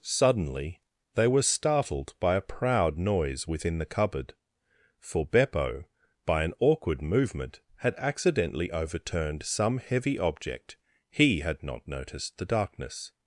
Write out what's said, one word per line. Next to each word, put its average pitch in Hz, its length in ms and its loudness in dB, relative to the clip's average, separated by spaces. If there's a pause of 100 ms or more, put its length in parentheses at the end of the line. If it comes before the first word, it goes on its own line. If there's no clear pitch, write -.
Suddenly 82 800 0 (340)
they 113 120 4
were 131 140 4
startled 131 760 0
by 90 160 4
a 98 60 2
proud 98 560 0
noise 85 500 0
within 82 300 -2
the 80 80 -2
cupboard, 78 480 -2 (680)
for - 260 -2
Beppo, 71 600 0 (400)
by 80 180 2
an 82 160 -2
awkward 117 420 2
movement, 78 600 -2 (160)
had - 200 -2
accidentally 117 760 -2
overturned 78 720 -4
some 113 340 0
heavy 127 400 -2
object - 600 -4 (320)
he 131 300 4
had 76 240 -4
not 64 240 -8
noticed 69 500 -10
the - 80 -6
darkness. - 680 -4 (160)